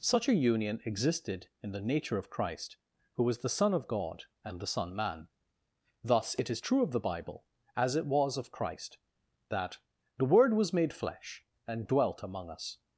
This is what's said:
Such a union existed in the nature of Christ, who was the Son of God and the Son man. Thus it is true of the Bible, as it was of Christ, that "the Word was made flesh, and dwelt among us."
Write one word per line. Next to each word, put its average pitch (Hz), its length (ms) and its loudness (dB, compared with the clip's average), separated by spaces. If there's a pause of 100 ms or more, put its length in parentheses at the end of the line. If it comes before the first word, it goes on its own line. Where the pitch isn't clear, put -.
Such - 240 2
a 269 60 4
union 113 500 2
existed 110 640 -2 (140)
in 101 120 -6
the 101 60 -6
nature 120 380 -2
of - 140 -6
Christ, - 460 -4 (360)
who 123 100 0
was 120 140 2
the 131 120 -6
Son 202 220 2
of 156 160 -2
God 87 360 -4 (200)
and 92 160 -10
the 95 60 -8
Son 90 300 -4
man. 85 320 -4 (760)
Thus 117 360 2
it 127 100 -2
is 117 100 -2
true 269 240 0
of 214 100 0
the 117 100 0
Bible, 87 420 -6 (320)
as 127 220 2
it 160 80 0
was 139 320 0
of 123 120 -8
Christ, - 480 -6 (520)
that 92 300 -4 (380)
"the 131 60 2
Word 220 300 8
was 214 180 2
made 165 220 2
flesh, - 520 -8 (220)
and 113 180 -4
dwelt 127 380 2
among 92 260 -8
us." - 300 -12 (180)